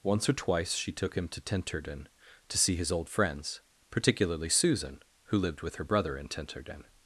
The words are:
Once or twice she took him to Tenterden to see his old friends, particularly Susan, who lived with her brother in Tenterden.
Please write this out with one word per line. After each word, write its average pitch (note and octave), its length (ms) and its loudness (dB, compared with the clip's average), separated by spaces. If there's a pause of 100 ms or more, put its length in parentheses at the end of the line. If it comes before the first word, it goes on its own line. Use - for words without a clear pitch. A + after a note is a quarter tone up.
Once G#2 240 4
or C#3 60 4
twice F2 400 2
she - 180 -4
took - 240 -2
him F2+ 120 0
to - 140 -10
Tenterden D2 640 -4 (420)
to - 80 -2
see - 180 4
his E2+ 160 -2
old E2 180 0
friends, D#2 520 -2 (280)
particularly E2+ 600 2
Susan, D2+ 520 2 (240)
who - 120 2
lived F2 240 0
with E2 140 -6
her - 80 -8
brother E2 340 0
in D2 100 -10
Tenterden. D2 560 -10 (220)